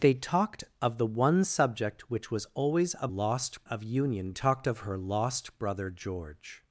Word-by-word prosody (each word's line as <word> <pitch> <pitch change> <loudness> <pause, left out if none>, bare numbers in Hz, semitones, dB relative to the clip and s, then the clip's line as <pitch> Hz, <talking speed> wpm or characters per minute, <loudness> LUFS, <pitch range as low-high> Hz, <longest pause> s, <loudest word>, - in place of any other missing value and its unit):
They 140 -3 +8
talked 180 +11 0 0.2
of 120 -1 +1
the 120 - +3
one 130 +11 +5
subject 120 - +1
which 115 -1 -4
was 105 -2 -2
always 170 +7 +2
a 135 - 0
lost 120 +3 -1
of 115 -2 -5
union 115 -6 -1
talked 135 +7 +1
of 115 -4 0
her 100 -1 -5
lost 110 +7 -2
brother 100 -3 -3
George. 90 -4 -10
115 Hz, 170 wpm, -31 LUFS, 100-135 Hz, 0.2 s, They